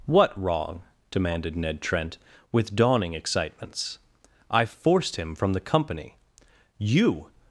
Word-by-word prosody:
"What 185 Hz, -, +5 dB
wrong?" 90 Hz, -3 st, -3 dB, 0.3 s
demanded 85 Hz, -3 st, -2 dB
Ned 80 Hz, -2 st, -4 dB
Trent, 85 Hz, -3 st, -2 dB, 0.3 s
with 110 Hz, -3 st, +1 dB
dawning 115 Hz, -6 st, +4 dB
excitements. 80 Hz, -, -4 dB, 0.5 s
"I 115 Hz, 0 st, +5 dB
forced 170 Hz, -, +2 dB
him 80 Hz, -1 st, -6 dB
from 95 Hz, +4 st, 0 dB
the 95 Hz, -, -1 dB
Company." 95 Hz, -, -1 dB, 0.6 s
"You!" 120 Hz, -, +2 dB
95 Hz, 120 wpm, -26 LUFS, 85-120 Hz, 0.6 s, What